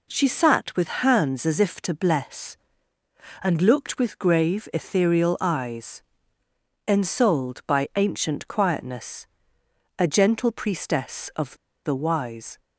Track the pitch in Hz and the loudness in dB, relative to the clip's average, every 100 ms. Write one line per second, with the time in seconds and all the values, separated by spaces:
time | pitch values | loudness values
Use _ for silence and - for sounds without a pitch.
0 | _ - 269 - 320 208 - - 170 - | _ 0 0 4 4 4 0 -4 -4 0
1 | 262 240 143 131 160 156 202 - - - | 2 2 2 0 -2 0 0 -2 -6 -2
2 | 180 151 - - - - _ _ _ _ | 0 0 -2 -16 -18 -20 _ _ _ _
3 | _ _ - - 190 165 190 285 - - | _ _ -20 -6 -2 4 4 4 0 -2
4 | 240 - 180 165 165 202 - 165 - 190 | -2 0 2 4 2 -2 -4 -8 -2 0
5 | 175 170 170 175 180 151 123 117 - - | 2 4 2 0 -2 -2 -4 -8 -12 -20
6 | _ _ _ _ _ _ _ _ - 202 | _ _ _ _ _ _ _ _ 0 2
7 | 190 - 233 151 127 127 - 143 139 202 | 0 2 4 4 -2 -8 0 0 0 0
8 | 202 104 - 147 - - 190 156 127 123 | 0 -2 -4 -4 -4 0 0 0 -6 -10
9 | - - - _ _ _ _ _ _ - | -10 -18 -20 _ _ _ _ _ _ -2
10 | 170 202 196 226 240 - 220 185 - 143 | 0 4 4 4 -2 -2 -4 -4 -2 -4
11 | - - - - 139 - _ _ 160 135 | -4 -14 -10 -6 -6 -8 _ _ -4 -2
12 | 156 165 123 113 - - _ | -2 -2 -4 -10 -16 -20 _